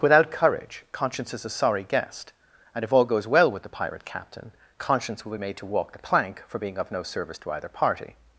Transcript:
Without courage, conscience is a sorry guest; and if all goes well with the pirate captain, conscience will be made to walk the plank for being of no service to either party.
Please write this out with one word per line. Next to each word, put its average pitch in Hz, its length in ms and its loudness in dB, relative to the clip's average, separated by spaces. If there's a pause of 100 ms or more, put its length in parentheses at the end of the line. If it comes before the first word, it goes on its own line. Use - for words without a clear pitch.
Without 151 300 8
courage, - 600 0
conscience 131 400 -4
is 117 140 -10
a 113 40 -6
sorry 107 340 0
guest; - 500 -4 (400)
and 117 100 -6
if 110 80 -4
all 131 140 8
goes 110 220 0
well 151 240 6
with 98 100 -8
the - 80 -14
pirate - 340 -8
captain, - 480 -12 (280)
conscience 123 440 -2
will 107 100 -10
be 110 40 -8
made 101 220 -6
to 101 80 -12
walk 95 260 -2
the - 60 -18
plank 110 500 0
for 117 100 -8
being 98 200 -6
of 95 120 -4
no 92 120 -4
service 85 380 -6
to 80 120 -8
either 76 160 -8
party. - 480 -2 (240)